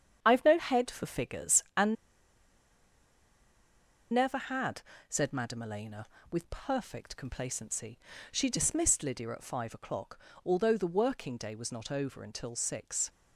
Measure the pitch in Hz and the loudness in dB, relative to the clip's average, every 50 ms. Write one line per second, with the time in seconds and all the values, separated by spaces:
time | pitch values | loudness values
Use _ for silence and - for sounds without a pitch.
0 | _ _ _ _ _ 214 220 247 - 302 320 339 - - 262 240 254 - - - | _ _ _ _ _ 8 8 10 10 8 8 8 4 2 2 2 2 0 -4 -8
1 | - - - - 123 - - 80 - - - - - - _ 185 202 214 220 - | -8 -6 -4 -4 -4 -4 -6 -10 0 2 2 2 2 2 _ 2 2 2 2 -2
2 | _ _ _ _ _ _ _ _ _ _ _ _ _ _ _ _ _ _ _ _ | _ _ _ _ _ _ _ _ _ _ _ _ _ _ _ _ _ _ _ _
3 | _ _ _ _ _ _ _ _ _ _ _ _ _ _ _ _ _ _ _ _ | _ _ _ _ _ _ _ _ _ _ _ _ _ _ _ _ _ _ _ _
4 | _ _ 233 247 262 262 - 262 - - 262 262 240 143 - - - - - - | _ _ 2 4 4 4 0 -4 -4 -4 -4 -2 -2 -4 -4 -8 -16 -18 -20 -20
5 | - _ - - 147 135 - 131 120 113 120 117 117 110 104 104 107 110 107 104 | -14 _ 0 0 0 0 0 -4 -4 -4 -6 -8 -6 -6 -6 -8 -8 -10 -10 -12
6 | 110 - _ - - - - 170 - _ - - - - 269 254 - - - 117 | -14 -14 _ -20 -14 -4 -4 -4 -4 _ -12 -8 -2 -2 -2 -2 -2 -6 -12 -12
7 | - - - - - 127 - - 127 127 - - 113 107 - - 123 107 113 _ | -12 -12 -12 -10 -8 -8 -6 -6 -6 -4 -6 -8 -6 -6 -8 -8 -8 -10 -14 _
8 | _ - - - - - - - - 262 - 156 143 - - 311 339 - - - | _ -20 -18 -18 -18 -6 -2 0 0 0 2 2 0 2 2 2 4 4 4 4
9 | - 135 123 - 117 113 117 - - - - 127 117 113 - - - - 143 98 | 2 -4 -2 -2 -4 -6 -6 -8 -8 -6 -4 -4 -4 -6 -8 -12 -8 -6 -6 -6
10 | - _ - - - - - - _ - 180 180 226 226 233 214 190 170 170 196 | -6 _ -16 -20 -20 -20 -20 -8 _ 0 2 4 4 4 4 4 2 0 2 2
11 | 226 262 269 - - 147 123 117 - 107 110 107 117 - 123 117 110 - 139 139 | 2 2 0 -4 -6 -8 -6 -6 -6 -8 -8 -8 -8 -8 -8 -8 -8 -6 -4 -2
12 | 139 131 - - 104 104 107 - - 117 120 - - - 147 113 - _ - - | -4 -4 -6 -10 -14 -12 -10 -8 -8 -8 -6 -4 -4 -4 -4 -6 -8 _ -2 -2
13 | - - _ _ _ _ _ | -2 -2 _ _ _ _ _